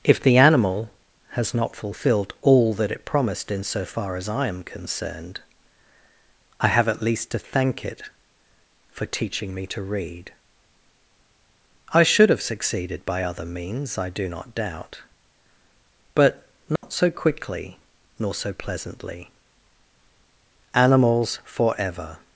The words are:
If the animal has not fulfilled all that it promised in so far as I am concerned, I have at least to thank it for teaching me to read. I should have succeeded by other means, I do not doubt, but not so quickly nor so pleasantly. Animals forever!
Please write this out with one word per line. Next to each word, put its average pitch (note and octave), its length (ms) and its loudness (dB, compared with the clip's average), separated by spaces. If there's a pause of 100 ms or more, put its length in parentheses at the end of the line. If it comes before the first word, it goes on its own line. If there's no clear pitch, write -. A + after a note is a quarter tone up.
If - 160 6
the B2 180 6
animal A2+ 520 4 (440)
has A#2+ 200 -2
not A#2 220 -2
fulfilled G#2 680 -2
all B2 320 6
that G#2 180 -2
it - 140 -8
promised A#2 460 -2
in G2+ 120 -4
so G2 220 -4
far G2 300 -6
as F#2+ 120 -6
I A#2+ 200 -2
am F#2 160 -6
concerned, E2 800 -10 (1160)
I A#2 80 2
have A2 200 2
at A2 160 -2
least A2+ 280 -2
to A2 80 -4
thank - 460 -2
it - 160 -8 (840)
for - 180 -8
teaching G2+ 480 -6
me F#2+ 140 -8
to - 140 -8
read. F#2 500 -6 (1600)
I E3+ 100 6
should G#3+ 260 6
have C3 120 2
succeeded F2+ 640 -4
by F2+ 160 -2
other F2 240 -4
means, F2+ 520 -6
I F#2 120 -4
do F#2 180 -4
not F2 280 -10
doubt, F2+ 460 -8 (1120)
but C#3+ 300 4 (220)
not - 240 -4
so F3+ 200 2
quickly - 680 -4 (380)
nor G2+ 160 -2
so G#2 200 -6
pleasantly. F2+ 760 -10 (1400)
Animals B2 680 6
forever! F2+ 800 -2 (140)